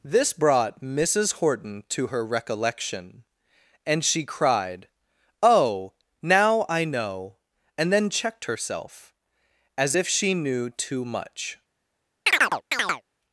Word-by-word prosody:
This 365 -10 +2
brought 150 -7 +2
Missus 155 +10 +1
Horton 105 - -3
to 130 -3 -2
her 120 -3 -4
recollection, 115 -2 -5 0.6
and 155 +1 0
she 160 +2 +3
cried, 90 -8 -1 0.6
"Oh! 95 -1 +4 0.3
now 205 +5 +5
I 165 0 0
know;", 100 -9 -6 0.4
and 160 +5 +1
then 205 0 +3
checked 225 +2 -3
herself, - - -7 0.6
as 135 +3 +2
if 180 +1 +2
she 195 -2 +2
knew 130 -8 -3
too 125 +2 -5
much. 120 -2 -8
135 Hz, 110 wpm, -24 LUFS, 115-175 Hz, 0.6 s, now